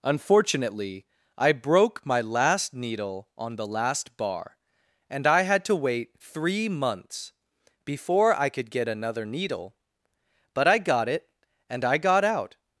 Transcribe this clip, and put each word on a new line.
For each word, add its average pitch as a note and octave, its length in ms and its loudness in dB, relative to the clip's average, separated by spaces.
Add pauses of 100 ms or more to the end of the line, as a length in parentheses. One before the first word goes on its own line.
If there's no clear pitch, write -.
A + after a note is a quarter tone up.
Unfortunately, B2+ 1000 0 (320)
I C#3+ 140 4
broke D#3+ 540 2
my B2 160 2
last B2 520 0
needle G#2 640 -8
on A#2 180 -8
the G#2+ 120 -8
last A2+ 500 -4
bar, F#2+ 400 -6 (520)
and C#3 180 -2
I E3+ 160 6
had G3 220 2
to G#3+ 100 2
wait B2 440 -2
three F#3+ 500 -4
months C3 640 -4 (520)
before F#3+ 480 0
I C#3+ 160 0
could B2 200 -6
get A#2+ 180 -2
another A2 380 -4
needle. A2+ 500 -6 (760)
But C3+ 140 2
I G3+ 100 6
got C#3+ 300 0
it, C#3+ 220 -4 (400)
and B2+ 160 -4
I B2+ 120 2
got F#3+ 260 4
out. G3+ 340 -2 (240)